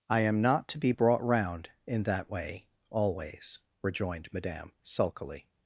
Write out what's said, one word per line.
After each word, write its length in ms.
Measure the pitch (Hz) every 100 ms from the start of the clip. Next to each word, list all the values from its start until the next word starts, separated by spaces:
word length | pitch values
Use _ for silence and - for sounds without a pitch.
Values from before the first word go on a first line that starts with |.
| _
'I 100 | 113
am 200 | 110 107
not 260 | 120 143 -
to 80 | 151
be 140 | 127
brought 320 | 120 117 120
round 480 | 120 120 92 85 85 _ -
in 180 | 113
that 280 | 104 95 -
way, 380 | 98 80 90 _ _ _
always,' 720 | 110 104 85 76 - - - _ _
rejoined 460 | 98 90 95 85 82
Madame, 400 | 92 87 78 80 _
sulkily. 680 | - - 92 - 69 73 _ _